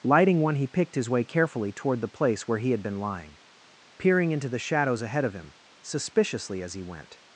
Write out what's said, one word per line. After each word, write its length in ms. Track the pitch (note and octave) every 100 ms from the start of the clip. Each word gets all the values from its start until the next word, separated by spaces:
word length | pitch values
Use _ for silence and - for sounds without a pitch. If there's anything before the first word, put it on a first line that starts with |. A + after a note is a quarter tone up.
Lighting 380 | B2+ D3+ F#3+ F3
one 140 | D#3
he 100 | D3
picked 300 | C3+ F#3 E3+
his 160 | C#3+ A#2
way 120 | B2
carefully 480 | A#2 E3 D#3+ B2 G2+
toward 300 | - C#3 B2
the 60 | G#2+
place 400 | - C#3 G#2+ -
where 100 | A2
he 140 | B2
had 100 | A2+
been 180 | G2+ G2+
lying, 380 | G#2 F#2+ D2+ D2 - - - - - -
peering 320 | F#3 F3+ E3+
into 180 | D3+ C3
the 80 | A#2+
shadows 440 | - D#3 C#3 A#2
ahead 240 | A2+ C#3
of 80 | B2+
him 200 | F#2 D2+ - - -
suspiciously 800 | - D3 - - G#3+ A2+ - F#2+
as 120 | F2+
he 100 | F#2+
went. 380 | F2+ E2 C2 - -